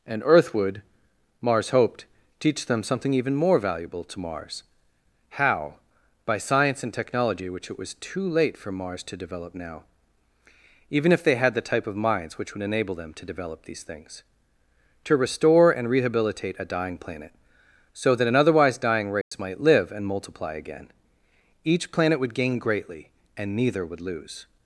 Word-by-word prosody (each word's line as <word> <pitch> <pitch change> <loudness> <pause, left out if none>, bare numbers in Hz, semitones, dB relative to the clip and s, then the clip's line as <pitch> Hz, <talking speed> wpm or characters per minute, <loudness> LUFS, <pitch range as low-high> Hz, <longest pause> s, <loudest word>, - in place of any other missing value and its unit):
And 110 -2 -7
Earth 165 +1 +7
would, 100 -1 -2 0.6
Mars - - +1
hoped, - - +2 0.3
teach 155 -2 0
them 120 -4 -1
something 130 +5 -2
even 135 +1 0
more 170 +6 +4
valuable 85 +1 -5
to - - -13
Mars: 85 -3 -9 0.7
how, - - 0 0.5
by 110 -3 -1
science 135 +5 +2
and 120 - -6
technology 105 -5 -3
which 90 0 -10
it - - -10
was - - -9
too 190 +1 -6
late 165 -2 +1
for 105 - -11
Mars 90 -1 -8
to 100 - -11
develop 90 -2 -11
now, 85 -4 -12 1.1
even 145 +4 +3
if 170 -1 +4
they 160 - +5
had 130 0 +3
the 115 - -1
type 115 -1 -2
of 110 -3 -7
minds 105 -7 -2
which - - -9
would 105 - -8
enable 105 -1 -2
them 80 -2 -13
to - - -16
develop 85 -4 -10
these - - -13
things - - -15 0.8
to 155 - +4
restore 160 +6 +6
and 120 -5 -3
rehabilitate 115 -7 0
a 95 - -6
dying 90 -1 -5
planet, - - -14 0.6
so 130 - +2
that 125 0 +1
an 115 - +2
otherwise 145 -4 +6
dying 115 -5 0
race 100 +1 -5
might 95 -2 -8
live 160 +2 +5
and 105 -1 -8
multiply 100 -5 -7
again. 75 -1 -13 0.7
Each 165 +2 0
planet 160 -2 +3
would 130 -3 -3
gain 125 -2 0
greatly, 110 -3 -4 0.3
and 100 -1 -6
neither 120 -5 -1
would 85 0 -11
lose. 90 0 -10
110 Hz, 175 wpm, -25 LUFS, 95-135 Hz, 1.1 s, Earth